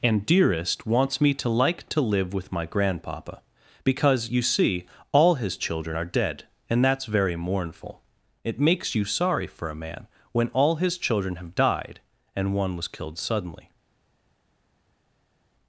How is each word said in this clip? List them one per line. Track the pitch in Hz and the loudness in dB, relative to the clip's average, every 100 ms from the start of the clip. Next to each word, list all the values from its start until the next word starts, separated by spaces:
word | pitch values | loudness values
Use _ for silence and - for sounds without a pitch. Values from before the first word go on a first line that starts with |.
And | 120 107 | 4 2
Dearest | 104 180 147 82 85 - 107 | 4 4 6 2 -2 -6 0
wants | 117 135 - | 2 2 2
me | 147 | 2
to | 139 123 | 2 0
like | 117 139 175 - | 2 0 0 -4
to | - | -2
live | 117 101 92 | 2 0 0
with | 95 - | -4 -4
my | 87 | -6
grandpapa, | 82 101 98 87 82 78 - - _ _ _ _ | -2 0 0 0 -6 -10 -10 -14 _ _ _ _
because, | - 135 147 131 113 | -2 2 2 2 0
you | 123 | -2
see, | 120 - 156 90 - - - | 0 0 0 0 -8 -20 0
all | 143 170 | 4 4
his | 147 104 - | 4 -2 -4
children | - 82 80 | -4 -4 -2
are | 80 | -4
dead, | 87 123 92 76 - _ _ | -2 0 -2 -4 -14 _ _
and | 120 | 2
that's | 131 131 | 2 0
very | - 104 95 85 | 0 2 2 0
mournful. | 87 95 85 - - - _ _ _ _ | -2 -2 -4 -8 -14 -16 _ _ _ _
It | 120 110 | -8 0
makes | 147 180 - | 2 2 0
you | 110 | -2
sorry | 101 - 185 143 90 | 0 -2 0 -2 -4
for | - 80 | -6 -8
a | |
man, | 78 80 82 - _ _ | -6 -8 -10 -14 _ _
when | 120 117 | -2 0
all | 131 147 156 | 2 2 2
his | 180 - | -2 -2
children | - 107 95 87 | -2 0 0 -6
have | 85 | -6
died | - 131 82 82 - _ _ _ | 0 0 0 -6 -16 _ _ _
and | - 98 | -4 0
one | 98 95 87 | 0 0 -2
was | 85 | -8
killed | - 78 78 | -8 -10 -8
suddenly." | - 110 90 - - _ _ _ _ _ _ _ _ _ _ _ _ _ _ _ _ _ _ _ | -4 -4 -4 -12 -20 _ _ _ _ _ _ _ _ _ _ _ _ _ _ _ _ _ _ _